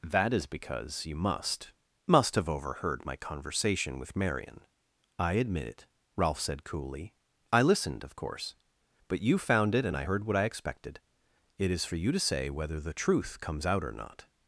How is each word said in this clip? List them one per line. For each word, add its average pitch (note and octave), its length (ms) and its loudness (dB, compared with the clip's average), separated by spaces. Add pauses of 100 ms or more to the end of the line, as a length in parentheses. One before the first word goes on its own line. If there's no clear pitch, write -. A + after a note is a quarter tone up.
"That G2+ 300 2
is F#2+ 140 2
because - 580 -8
you D#2 100 -6
must - 560 -2 (360)
must D#3 280 6
have E2+ 140 2
overheard C#2+ 560 -2
my C2+ 100 -4
conversation D2+ 840 -2
with C2 160 -12
Marion." F2+ 500 -2 (540)
"I F2 140 2
admit G2 340 0
it," - 180 -12 (300)
Ralph E2 240 4
said C#2+ 240 -4
coolly. C#2+ 500 -8 (400)
"I A#2+ 80 8
listened, B2+ 420 2
of - 120 -14
course. - 400 -8 (520)
But E2+ 140 0
you C3 160 4
found G#2+ 380 4
it C3 100 4
and E2 100 0
I C#2 100 -2
heard F#2+ 220 0
what G#2+ 120 0
I G2 80 4
expected. - 560 -6 (580)
It F#2+ 140 2
is F2 120 -2
for - 120 -4
you F2+ 160 0
to F#3+ 80 0
say C2+ 280 -2
whether D#2 300 -4
the D#2+ 160 -6
truth - 460 0
comes D2+ 260 -4
out F#2+ 160 2
or B1 100 -6
not." - 340 -12 (220)